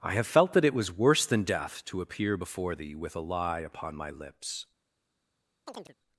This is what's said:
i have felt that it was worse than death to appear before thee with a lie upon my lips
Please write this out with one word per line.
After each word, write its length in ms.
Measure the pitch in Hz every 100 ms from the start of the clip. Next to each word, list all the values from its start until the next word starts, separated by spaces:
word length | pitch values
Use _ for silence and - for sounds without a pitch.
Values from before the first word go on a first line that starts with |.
i 100 | -
have 120 | 98
felt 280 | 110 156 180
that 120 | 185
it 80 | 151
was 180 | 127 95
worse 360 | 87 127 151 -
than 160 | 113
death 420 | 98 87 73 - -
to 140 | 92
appear 380 | 87 - 104 98
before 400 | 87 - 90 76
thee 180 | 76
with 220 | 76 80 87
a 40 |
lie 400 | 82 87 85 82
upon 360 | 80 - 80 76
my 140 | 76
lips 560 | 76 71 _ - - - _ _ _ _ _ _ _ _ _ - 254 - 131 _